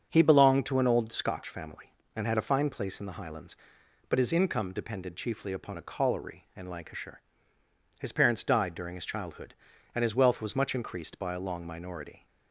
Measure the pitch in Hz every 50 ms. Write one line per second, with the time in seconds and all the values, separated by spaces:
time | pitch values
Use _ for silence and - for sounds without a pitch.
0 | _ _ - 165 165 160 151 139 139 135 135 135 123 - 135 131 127 123 120 120
1 | 113 110 - - - - 80 - - - - 95 80 78 78 - - _ _ _
2 | _ _ _ 113 107 117 113 110 - - 139 135 147 143 - - 104 98 - -
3 | 101 101 90 - 92 80 78 78 80 87 - _ - - - _ _ _ _ _
4 | _ _ - 131 127 110 160 170 190 185 - 123 101 92 92 104 - - 113 98
5 | 87 92 85 - - 123 110 - - 101 92 90 - - 98 85 80 - - -
6 | 139 131 110 82 71 82 82 87 _ _ _ 101 92 90 90 85 85 - - -
7 | - - - - _ _ _ _ _ _ _ _ _ _ _ _ _ _ _ _
8 | - 117 - - 139 120 117 - - - 131 113 98 90 82 90 90 87 90 92
9 | - - - 107 95 87 - - 78 - - _ - - - _ _ _ _ 120
10 | 120 113 104 123 131 127 120 - 110 107 - 131 135 - - 127 113 - - 90
11 | 80 - - _ 98 90 90 90 95 95 87 87 85 85 82 85 87 90 90 80
12 | 73 - - - _ _ _ _ _ _